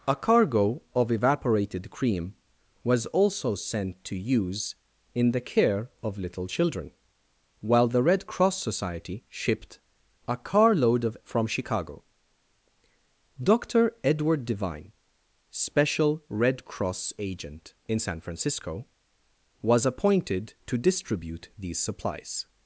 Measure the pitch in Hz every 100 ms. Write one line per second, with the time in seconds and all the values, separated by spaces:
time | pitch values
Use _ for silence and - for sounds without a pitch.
0 | - 139 - 233 190 113 101 131 _ 123
1 | 117 113 123 139 127 107 101 92 - -
2 | 127 92 87 - _ _ _ _ 120 123
3 | 110 180 202 196 127 101 - 110 95 90
4 | - 95 104 127 92 95 - - _ _
5 | _ 123 120 123 - - 147 101 123 _
6 | 110 101 90 - 92 - 175 110 73 _
7 | _ _ _ _ _ _ 107 117 123 123
8 | 135 190 - - 190 - - - 92 85
9 | - 90 _ - - 107 - - _ _
10 | _ _ - 123 - 202 226 208 120 120
11 | 117 117 - 117 110 - - 107 82 76
12 | _ _ _ _ _ _ _ _ _ _
13 | _ _ _ - 127 233 - 233 233 -
14 | 131 156 151 160 120 101 92 76 95 _
15 | _ _ _ _ _ - - - 147 -
16 | 151 156 _ 107 120 131 - - 92 -
17 | - - 101 90 76 78 - _ - 113
18 | 104 82 - 85 147 - - 82 - _
19 | _ _ _ _ _ _ 107 117 127 123
20 | 202 196 - 95 110 _ - 123 147 185
21 | - 98 80 82 - - 92 80 - -
22 | - 76 - - - _